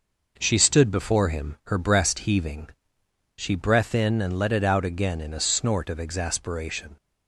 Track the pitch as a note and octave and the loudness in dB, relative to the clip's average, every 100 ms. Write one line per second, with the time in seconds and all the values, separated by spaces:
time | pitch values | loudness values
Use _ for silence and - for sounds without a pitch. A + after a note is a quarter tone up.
0 | _ _ _ _ - A2 - D#3 B2 F#2+ | _ _ _ _ 0 2 4 6 4 2
1 | - A2 F#2 D#2 D2 D2 - G2 F2 G2+ | 0 2 2 -2 -6 -12 -6 -2 4 4
2 | - - - G2+ D#2+ D2+ D#2 - _ _ | 2 -2 0 0 0 -10 -14 -20 _ _
3 | _ _ _ - - F#2+ G#2 A2+ G#2+ A#2 | _ _ _ -12 -4 -2 4 2 4 0
4 | A2 A2 F#2 F#2 G#2 A2 G2 F#2+ F#2 E2+ | 2 0 0 -2 0 2 2 2 0 -2
5 | G2 E2 D#2 D#2 - - A#2+ G2+ D#2+ D#2+ | -2 -2 -6 -6 -2 -2 0 -2 -4 -8
6 | E2 F2 E2 - - E2+ D#2+ - D2+ D2 | -6 -4 -4 -4 -6 -6 -6 -8 -12 -20
7 | _ _ | _ _